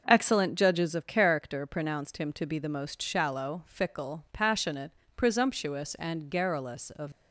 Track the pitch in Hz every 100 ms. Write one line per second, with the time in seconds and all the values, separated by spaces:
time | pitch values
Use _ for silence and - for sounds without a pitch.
0 | - 233 - 214 185 180 196 175 170 165
1 | - 220 185 156 - 139 143 170 156 151
2 | 143 - 151 - 151 156 151 143 143 -
3 | - 185 151 131 135 170 - - 185 -
4 | 135 156 - - 214 220 - 139 139 _
5 | _ - 240 220 262 - 151 143 147 -
6 | 165 165 147 175 185 151 127 120 - -
7 | 147 - _